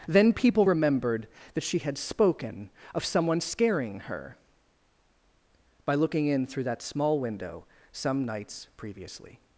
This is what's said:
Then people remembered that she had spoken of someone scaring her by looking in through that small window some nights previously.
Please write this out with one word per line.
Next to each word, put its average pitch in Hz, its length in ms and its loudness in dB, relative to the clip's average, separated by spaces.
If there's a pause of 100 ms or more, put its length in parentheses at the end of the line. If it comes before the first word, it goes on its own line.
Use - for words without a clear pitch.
Then 202 260 6
people 220 320 4
remembered 135 640 2 (280)
that 156 80 -2
she - 160 -2
had 147 180 -4
spoken 131 760 0 (240)
of 160 100 -2
someone 165 360 2
scaring 139 600 0
her 73 360 -10 (1500)
by 143 100 0
looking 151 320 2
in 135 200 2
through 131 180 -6
that 120 180 -4
small 151 360 0
window 92 460 -6 (260)
some 135 340 -2
nights 107 520 -8
previously. 95 640 -14 (160)